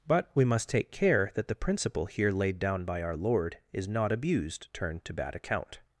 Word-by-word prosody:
But 160 +3 +3
we 135 -2 +6
must 115 -2 +2
take - - +1
care 155 - +4
that 110 - -2
the 115 - -2
principle 190 - -1
here 105 -1 +1
laid 95 -1 0
down 95 -1 -1
by 90 -1 -3
our 85 0 -3
Lord, 85 -1 0 0.2
is 95 0 -4
not 110 0 +1
abused 115 - -1
turned 80 +2 -5
to - - -8
bad - - -5
account. - - -4
105 Hz, 210 wpm, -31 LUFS, 90-120 Hz, 0.2 s, we